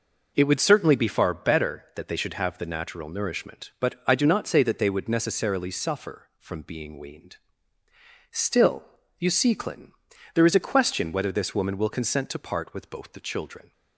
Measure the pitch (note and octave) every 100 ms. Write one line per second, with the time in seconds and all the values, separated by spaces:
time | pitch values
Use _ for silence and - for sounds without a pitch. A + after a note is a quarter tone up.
0 | _ _ _ - C#3+ C#3+ - G3+ E3 B2+
1 | A2+ - F#2+ E2+ - D3+ F#2+ D2+ _ -
2 | D#2+ E2 F#2 F#2+ F2+ - E2 D#2+ E2 E2+
3 | D#2 F#2 G2 D2+ - - - _ B2 -
4 | - C3 C#3+ G3 - D#3 A#2 A2 G2+ G2
5 | F2+ A#2 G#2+ - A2 F#2+ F#2 - - D3
6 | - - _ _ - E2+ D2+ D#2+ D2+ D2
7 | D2 D2+ E2+ - _ _ _ _ _ _
8 | - _ _ - - A#3+ A3 C2+ - _
9 | _ _ F3 - A#3+ - - - C2+ _
10 | _ - - - E3 F3 - F3+ - -
11 | E2 F#2 G2 F#2+ F#2+ G#2 F#2+ G2 G#2 -
12 | A#2+ C#3 C3+ - - F2 E2 G2 - -
13 | - - - G2+ D2+ - - _ _